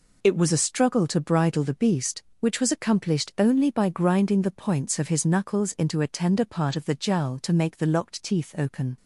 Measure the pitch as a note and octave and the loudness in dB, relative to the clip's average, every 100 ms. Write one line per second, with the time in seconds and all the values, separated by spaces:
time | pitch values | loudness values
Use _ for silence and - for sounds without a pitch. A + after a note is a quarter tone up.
0 | _ _ G3 E3 E3+ D#3+ - - B3+ A#3+ | _ _ 2 2 2 2 -2 0 2 2
1 | E3 E3+ D3+ E3 E3 D#3+ C#3+ C#3 A#3 D3 | 0 -2 0 2 2 0 -4 0 0 2
2 | - - - - A3+ - B3 G#3 A3 G#3 | -2 -8 -18 -4 -2 0 -2 -2 0 0
3 | E3+ D3+ - - G#3+ C4 C#4+ A#3 G3+ E3+ | 2 -2 -2 0 2 4 2 2 -2 2
4 | F3 F#3 G3 G3+ F#3+ - - D#3 C3+ - | 2 2 2 2 0 -4 -2 -2 -2 -4
5 | D3 D#3+ D#3+ F#3 - G3+ G3+ - D#3+ D#3 | -2 0 2 0 0 -2 -2 -2 -2 0
6 | D3+ - F3 G3 A#3 - D3 D3 D3+ D3 | -4 -2 0 0 -2 -2 -2 -2 -4 -4
7 | - F#3 C3+ C3 - E3+ D#3+ - D#3+ D#3+ | -2 -2 -2 -4 0 0 0 -2 0 0
8 | - - - F#3+ - - C#3+ - B2+ B2 | -2 -14 -4 -4 -4 -6 -6 -4 -6 -6